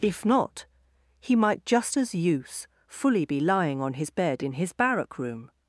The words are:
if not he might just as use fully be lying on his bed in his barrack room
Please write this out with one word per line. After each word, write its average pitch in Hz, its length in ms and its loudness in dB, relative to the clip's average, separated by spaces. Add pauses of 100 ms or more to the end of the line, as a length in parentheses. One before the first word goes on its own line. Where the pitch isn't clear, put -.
if 202 240 -2
not 240 400 2 (540)
he - 160 2
might 214 300 2
just 233 300 2
as 262 200 -2
use 165 520 -2 (200)
fully 220 380 0
be 143 140 -2
lying 156 420 0
on 135 120 -2
his 147 160 -6
bed 160 320 -2
in 135 120 -4
his 175 180 -4
barrack 240 460 -2
room 120 320 -8 (180)